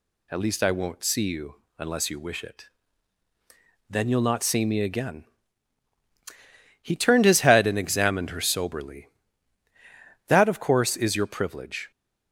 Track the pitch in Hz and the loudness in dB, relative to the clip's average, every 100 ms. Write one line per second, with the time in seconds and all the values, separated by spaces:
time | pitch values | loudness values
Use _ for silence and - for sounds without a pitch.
0 | _ _ _ 87 107 - 98 92 90 85 | _ _ _ -6 -4 0 -2 0 -6 -6
1 | - - 98 80 71 - _ - 80 82 | -6 -4 -4 -6 -10 -16 _ -14 -10 -6
2 | - 73 82 - - - - _ _ _ | -6 -8 -10 -12 -14 -20 -20 _ _ _
3 | _ _ _ _ _ - _ _ _ 101 | _ _ _ _ _ -20 _ _ _ -4
4 | 117 123 120 117 - 117 110 107 101 92 | -2 0 0 -2 -2 -2 0 -2 -4 -6
5 | 131 78 - _ _ _ _ _ _ _ | -10 -14 -20 _ _ _ _ _ _ _
6 | _ _ - - - - _ _ - 170 | _ _ -20 -20 -20 -20 _ _ -8 0
7 | - 247 202 175 143 113 107 101 87 98 | 4 6 6 6 8 8 6 -2 -2 0
8 | 101 95 85 85 - 95 90 80 69 69 | 2 0 -4 -4 -4 -4 -4 -6 -12 -16
9 | - _ _ _ _ _ _ _ - - | -20 _ _ _ _ _ _ _ -20 -20
10 | - _ - 170 214 185 - 127 120 117 | -20 _ 2 4 4 0 0 2 2 -2
11 | 110 101 101 - 92 73 64 - - _ | -4 -2 -6 -4 -6 -6 -14 -14 -16 _
12 | _ _ _ | _ _ _